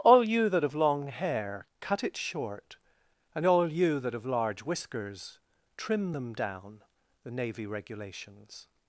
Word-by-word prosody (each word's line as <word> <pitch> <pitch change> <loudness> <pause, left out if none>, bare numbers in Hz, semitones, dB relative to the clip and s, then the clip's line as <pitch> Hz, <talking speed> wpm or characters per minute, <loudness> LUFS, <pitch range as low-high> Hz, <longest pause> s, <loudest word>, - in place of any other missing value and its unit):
All 245 -1 +11
you 225 0 +4
that 180 -5 +3
have 145 -1 +1
long 145 -2 +2
hair, 100 -5 -3
cut 200 +1 -1
it - - -3
short; - - -5 0.6
and 155 +2 -1
all 175 -2 +6
you 165 -3 +3
that 125 -2 -3
have 120 0 -7
large 115 -6 -1
whiskers, 110 - -6 0.4
trim 205 -6 -1
them 125 -5 -6
down, 100 0 -6 0.4
the - - -12
Navy 120 -3 -5
regulations." 105 -1 -11
130 Hz, 150 wpm, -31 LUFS, 105-175 Hz, 0.6 s, All